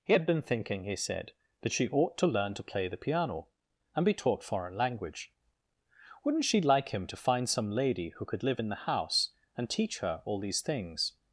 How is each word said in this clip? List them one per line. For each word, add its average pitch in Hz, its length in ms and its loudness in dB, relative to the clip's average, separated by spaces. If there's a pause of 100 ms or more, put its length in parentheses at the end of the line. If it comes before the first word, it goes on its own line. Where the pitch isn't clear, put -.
He 190 100 4
had 180 120 4
been 165 160 4
thinking, 107 420 -2
he 98 120 -2
said, 90 360 -4 (300)
that 117 100 0
she 151 180 2
ought 147 280 2
to 185 100 2
learn 101 280 2
to 95 80 -10
play 95 240 -2
the 98 100 -4
piano, 143 500 -2 (480)
and 165 100 2
be 208 80 4
taught 120 300 0
foreign 92 320 -4
language. 107 560 -4 (920)
Wouldn't 294 220 2
she 214 160 4
like 139 280 4
him 95 180 -2
to - 80 -8
find 123 340 2
some 107 220 2
lady 104 380 0
who - 160 -6
could - 180 -2
live 127 180 0
in 113 100 -2
the 101 60 -2
house - 560 0 (260)
and 120 120 -2
teach - 300 -2
her 104 260 -2
all 104 140 -2
these 98 220 -2
things? 95 520 -4 (200)